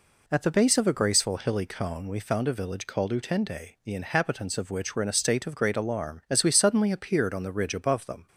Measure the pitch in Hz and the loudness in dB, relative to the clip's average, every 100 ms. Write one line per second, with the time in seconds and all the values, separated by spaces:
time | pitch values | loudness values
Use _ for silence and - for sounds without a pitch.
0 | _ _ _ 147 170 196 247 - 208 139 | _ _ _ 0 4 4 6 6 2 2
1 | 104 101 - 92 - 107 92 - 92 82 | 2 2 2 -2 0 0 -4 -4 -4 -4
2 | 95 101 - 107 131 113 92 95 - - | -6 -6 -2 0 0 -2 -6 -6 -4 -2
3 | 98 120 - 185 214 82 82 _ - 98 | 0 -2 -2 -2 -2 -6 -12 _ -8 -6
4 | 90 160 165 - 95 - 92 95 98 - | 0 0 0 -4 -4 -6 -4 -4 -4 -2
5 | 101 - - 123 - 151 110 104 110 117 | 0 0 2 0 -2 -2 0 0 -2 -4
6 | 78 80 _ - 170 - 208 220 208 190 | -6 -10 _ 0 4 4 4 4 2 -2
7 | - 170 104 95 95 98 95 92 135 131 | 0 2 2 -2 -4 -2 -2 0 0 0
8 | - 78 85 | -2 -12 -14